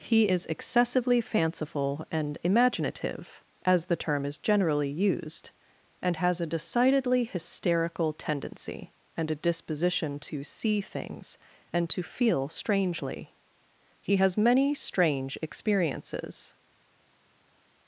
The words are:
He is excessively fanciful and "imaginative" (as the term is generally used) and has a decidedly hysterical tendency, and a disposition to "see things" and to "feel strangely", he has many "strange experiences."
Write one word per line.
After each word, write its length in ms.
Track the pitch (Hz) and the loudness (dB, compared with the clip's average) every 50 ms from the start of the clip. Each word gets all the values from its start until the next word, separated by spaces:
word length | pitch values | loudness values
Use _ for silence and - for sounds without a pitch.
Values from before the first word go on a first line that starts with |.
| - | 0
He 280 | - 226 220 226 - | 4 4 6 6 6
is 160 | 185 175 - | 4 2 0
excessively 760 | - - - - - - 240 247 - - 262 240 254 247 240 | -2 -4 -4 -4 0 2 2 2 4 2 0 2 4 2 2
fanciful 840 | 220 - - 190 165 160 - - 156 - - 147 139 139 139 151 - _ | 2 2 2 2 2 2 0 -4 -8 -4 -2 -2 0 0 -2 -4 -6 _
and 300 | - 160 151 147 147 - - | -2 -2 -2 -2 -4 -2 0
"imaginative" 960 | 180 196 233 247 254 - - 156 131 - - - - - - 165 - - - _ _ _ _ _ | 2 4 4 4 4 2 0 -2 -2 -2 -4 -6 -4 -4 -6 -12 -14 -20 -20 _ _ _ _ _
(as 220 | 185 185 175 165 | 2 2 2 2
the 100 | - 175 | 0 -2
term 280 | - - - 147 143 139 | -2 0 -2 -2 0 0
is 120 | 143 143 | -2 -4
generally 520 | - - - 208 208 190 165 147 147 147 139 | -2 0 2 2 4 4 2 2 2 0 -2
used) 640 | 143 156 202 202 143 - - - - - - - _ _ _ _ _ _ _ _ _ _ | 0 0 2 2 2 0 -2 -6 -8 -8 -10 -14 _ _ _ _ _ _ _ _ _ _
and 140 | - 185 175 | -2 -2 -2
has 220 | 165 180 180 180 170 | 2 0 0 0 0
a 80 | 170 | -2
decidedly 800 | 156 160 160 - - - 240 247 262 269 269 254 247 247 254 240 | -2 -2 -4 -4 -2 0 2 4 4 4 2 2 2 2 2 0
hysterical 880 | - - 170 - - - - - 180 170 170 165 170 _ - 165 156 | 0 -4 -4 -4 -4 -6 -2 0 2 2 2 0 -2 _ -2 -2 -2
tendency, 800 | 151 - - - 151 143 - - - - - - - - - - _ _ _ _ _ | -2 -4 -4 -4 -4 -2 -4 -6 -8 -8 -8 -8 -8 -8 -10 -14 _ _ _ _ _
and 120 | - 160 151 | -4 -2 -2
a 140 | 156 151 | -2 0
disposition 720 | - 170 165 - - - 156 147 165 180 - - 165 147 143 143 | 0 0 0 0 -4 -6 -2 0 0 0 0 0 -2 -4 -4 -6
to 240 | - - - 139 139 | -6 -6 -6 -6 -6
"see 360 | - - - - 214 214 208 | -6 -6 -2 0 0 0 0
things" 560 | 196 - - 139 - - - - - - - _ - - - - _ _ | -2 -4 -6 -8 -6 -6 -10 -10 -10 -12 -14 _ -18 -20 -20 -20 _ _
and 160 | - 175 175 165 | -2 -2 0 0
to 140 | - 190 | -2 -4
"feel 480 | 170 - - - 240 233 180 139 135 147 | -4 -6 -2 2 2 4 4 2 0 -2
strangely", 840 | - - - - 202 196 196 180 170 - 139 131 - - - - _ _ _ _ _ _ _ _ _ _ _ _ _ _ | -6 -6 -2 0 0 2 2 0 -2 -2 -4 -4 -6 -6 -10 -14 _ _ _ _ _ _ _ _ _ _ _ _ _ _
he 140 | _ - 202 | _ 0 2
has 200 | 185 190 190 180 | 4 4 2 4
many 380 | 214 214 233 247 262 277 285 285 | 4 4 4 4 4 4 2 0
"strange 640 | - - - - - 180 160 143 135 131 135 - - | -2 -4 -4 0 2 2 2 2 0 -4 -6 -6 -8
experiences." 1160 | - - - - - 214 208 196 175 151 - - - - - - - - 175 - - - - _ _ _ _ _ _ _ _ _ _ _ _ _ _ _ _ _ _ _ _ _ _ _ _ _ _ | -8 -8 -8 -4 -2 0 2 2 2 0 -2 -4 -6 -6 -6 -6 -6 -8 -10 -12 -14 -16 -18 _ _ _ _ _ _ _ _ _ _ _ _ _ _ _ _ _ _ _ _ _ _ _ _ _ _